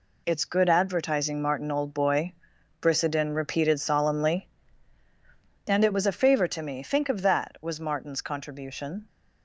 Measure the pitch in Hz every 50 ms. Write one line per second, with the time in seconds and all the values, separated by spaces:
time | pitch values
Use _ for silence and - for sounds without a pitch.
0 | _ _ _ _ _ 165 170 156 - _ - 185 185 175 165 170 190 185 185 170
1 | - - 156 147 143 151 147 147 147 147 147 120 147 151 143 147 147 143 143 147
2 | 143 143 143 147 165 180 - _ _ _ _ _ _ _ _ _ - 165 156 -
3 | - 160 151 156 151 151 151 156 151 - - 165 156 156 156 139 - - 151 147
4 | 147 151 151 151 151 156 165 185 - _ _ _ _ _ - - - _ - _
5 | _ _ _ _ _ - - _ _ _ _ _ _ - 196 202 220 214 196 196
6 | 185 202 185 - - 269 277 233 190 165 - 165 156 147 135 127 269 - - 294
7 | 294 - 240 196 180 196 175 143 - - - - - 165 160 151 160 156 147 135
8 | - 147 139 - - - 147 143 139 151 135 143 135 135 - - 147 143 170 208
9 | 214 _ _ _ _ _ _ _